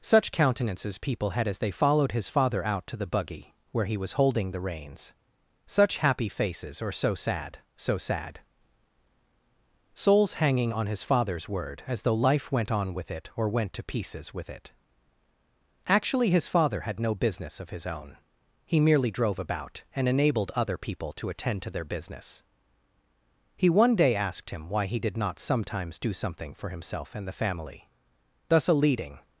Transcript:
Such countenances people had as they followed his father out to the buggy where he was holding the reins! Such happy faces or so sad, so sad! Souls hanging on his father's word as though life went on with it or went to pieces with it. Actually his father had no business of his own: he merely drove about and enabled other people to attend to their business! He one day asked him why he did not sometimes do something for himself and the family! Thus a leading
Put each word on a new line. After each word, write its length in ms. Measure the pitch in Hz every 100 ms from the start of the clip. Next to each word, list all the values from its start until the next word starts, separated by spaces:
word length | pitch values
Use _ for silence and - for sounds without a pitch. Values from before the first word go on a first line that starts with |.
Such 300 | - 220 -
countenances 640 | - 143 120 117 90 107 95
people 340 | - 117 104
had 160 | 104 110
as 120 | 95
they 120 | 104
followed 400 | - 143 151 139
his 160 | 113 -
father 380 | 143 131 104
out 220 | 95 98 -
to 100 | 104
the 100 | 98
buggy 460 | 104 85 90 - _ _
where 140 | 120
he 120 | 98 104
was 160 | 95
holding 380 | - 135 117 95
the 80 | 92
reins! 540 | 92 80 71 - - _ _ _ _ _ -
Such 320 | - 202 -
happy 280 | 147 131 110
faces 540 | - 104 85 76 69
or 100 | 110
so 220 | - 127
sad, 440 | 95 - 90 71 - _ -
so 200 | - 98
sad! 420 | - 87 - - _ _ _ _ _ _ _ _ _ _ _ _ _ _ _
Souls 400 | - 202 202 202
hanging 400 | - 151 127 120
on 140 | 110 104
his 160 | 104
father's 440 | - 131 104 85 -
word 360 | 95 71 71 -
as 140 | 123
though 140 | 123
life 360 | 113 131 143 -
went 200 | 127 110
on 220 | 110 95
with 180 | 90 -
it 180 | 80 - -
or 100 | 110
went 260 | 117 101
to 100 | -
pieces 500 | - 120 95 80 -
with 160 | 92 85
it. 220 | - - _ _ _ _ _ _ _ _ _ _ _
Actually 460 | - 202 - 254 233
his 160 | 165 -
father 340 | 175 151 98
had 180 | - 98
no 140 | 113
business 460 | 104 117 - 78 -
of 100 | 90
his 160 | 85
own: 320 | 92 78 73 - _ _ _ _
he 140 | _ 160
merely 320 | 151 147 123
drove 260 | 104 113 101
about 460 | 90 - 73 - -
and 140 | - 127
enabled 420 | 131 147 117 95
other 240 | - 110 90
people 340 | - 90 78
to 160 | - 107
attend 320 | - 127 101
to 80 | 98
their 160 | 92
business! 560 | 78 82 - 65 - - _ _ _ _ _ _ _ _ _ _ _
He 140 | - 180
one 260 | 170 240
day 200 | 208 143
asked 340 | 104 98 - -
him 180 | 87 80
why 200 | 104 98
he 100 | 117
did 180 | 107
not 220 | 92 101 -
sometimes 600 | - 123 104 101 90 -
do 120 | 113
something 440 | 98 98 - 76
for 140 | - 98
himself 440 | 87 - 87 76
and 140 | 110 92
the 140 | -
family! 460 | 107 87 76 - _ _ _ _ _ _ _
Thus 180 | 165 -
a 60 |
leading 460 | 151 147 117 73 71 _ _